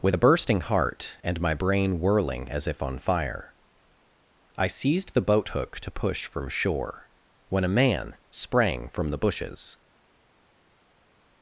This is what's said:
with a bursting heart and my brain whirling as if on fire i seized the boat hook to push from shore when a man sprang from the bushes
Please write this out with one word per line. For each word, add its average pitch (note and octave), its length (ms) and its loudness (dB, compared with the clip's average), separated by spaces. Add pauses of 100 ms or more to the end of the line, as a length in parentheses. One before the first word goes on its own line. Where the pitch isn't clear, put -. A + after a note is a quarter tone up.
with F#2+ 120 4
a F#2 60 0
bursting B2+ 420 4
heart - 640 -2
and E2+ 160 -2
my D#2+ 140 2
brain F#2+ 440 2
whirling D#2+ 500 0
as C#2+ 200 -2
if - 120 -6
on C2+ 180 -4
fire C#2+ 560 -4 (1000)
i F#2 120 0
seized E3 440 0
the A#2 80 4
boat G#2 280 2
hook - 320 -6
to - 100 -10
push - 380 -4
from C#2 220 -6
shore - 600 -4 (400)
when F#2+ 140 2
a F#2 140 2
man F2+ 380 0 (140)
sprang D#2 600 0
from D#2+ 180 -2
the D2 100 -2
bushes - 600 -4 (1600)